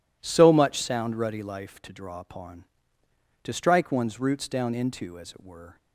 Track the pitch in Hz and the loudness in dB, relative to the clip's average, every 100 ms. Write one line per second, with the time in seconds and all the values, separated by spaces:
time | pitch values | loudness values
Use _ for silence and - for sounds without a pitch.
0 | _ _ - - 165 151 139 - - 120 | _ _ -4 8 8 10 4 0 -4 -4
1 | 113 113 113 107 101 98 98 - - 98 | -4 -4 -4 -4 -10 -10 -12 -18 -20 -16
2 | 95 87 90 92 87 87 - _ _ _ | -14 -14 -14 -16 -14 -18 -20 _ _ _
3 | _ _ _ _ - 117 - 180 - 131 | _ _ _ _ -8 -2 4 4 2 -2
4 | 117 113 131 139 - 127 120 120 127 - | -2 -2 -4 -4 -4 -4 -4 -2 -4 -6
5 | 95 87 85 - 95 85 85 - _ | -12 -12 -16 -18 -20 -20 -20 -20 _